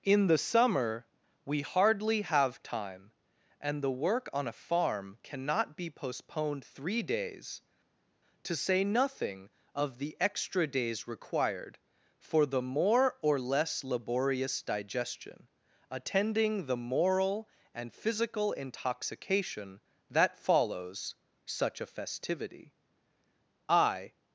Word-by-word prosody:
In 200 0 +6
the 165 -4 +6
summer, 140 - +3 0.4
we 145 +1 -1
hardly 210 +7 +3
have 140 -8 +2
time, 95 0 -7 0.5
and 145 0 -3
the 135 - +2
work 180 - 0
on 140 -2 -2
a 115 - -5
farm 105 - -1
cannot 145 +2 -1
be 175 -2 -5
postponed 145 +1 -5
three 180 - -3
days, 460 - -4 0.8
to 175 - -3
say 185 +3 +3
nothing 205 - 0 0.3
of 145 -3 -2
the 145 +4 -5
extra 185 -4 +1
days 120 -7 -2
required 115 -3 -2 0.4
for 155 -2 +3
the 130 -2 0
more 210 - +3
or 150 -2 +4
less 135 +4 0
laborious 130 +1 0
digestion 105 +4 -5 0.4
attending 205 - +1
the 130 -1 0
moral 190 - +1 0.3
and 120 0 -7
physical 220 -1 0
intoxication 125 - -3 0.3
that - - +4
follows 90 +2 +1 0.3
such - - -2
a - - -4
festivity. - - -6 0.9
I - - +3
145 Hz, 110 wpm, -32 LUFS, 125-195 Hz, 0.9 s, In